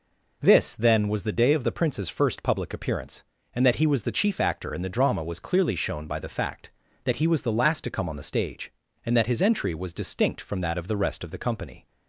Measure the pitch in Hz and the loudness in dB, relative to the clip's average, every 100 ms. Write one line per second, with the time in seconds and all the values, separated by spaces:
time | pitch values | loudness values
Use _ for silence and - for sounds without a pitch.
0 | _ _ _ _ 151 185 - - 113 110 | _ _ _ _ 6 6 4 2 4 4
1 | 104 104 104 87 123 151 113 - 165 113 | 2 0 0 2 2 2 0 0 0 0
2 | 92 - 139 - - 107 85 - - 90 | -4 0 0 0 -2 -2 -2 -4 -2 -4
3 | - - _ _ _ 123 127 120 151 135 | -4 -10 _ _ _ 2 2 4 2 2
4 | - - 208 - 92 - - 78 92 113 | 0 0 -2 0 0 0 -6 -4 -2 2
5 | 135 95 80 82 - 185 160 90 - 78 | 2 2 -2 -6 -2 0 0 -2 -4 -4
6 | 78 78 80 - 87 - - _ _ _ | -4 -6 -4 -4 -4 -6 -20 _ _ _
7 | - 123 165 165 120 110 135 160 - - | -4 0 2 2 0 2 0 0 -4 -4
8 | 90 73 - 120 87 65 - _ _ _ | -4 -4 -2 -2 -2 -6 -16 _ _ _
9 | - 120 110 113 208 226 98 80 90 - | 0 2 2 2 2 2 -2 -2 -4 -4
10 | 98 - - - - 95 85 85 87 107 | -4 0 0 -2 -6 -2 0 -2 -2 0
11 | 85 - 80 82 123 110 76 64 _ _ | 0 -2 -8 -4 -4 -4 -8 -12 _ _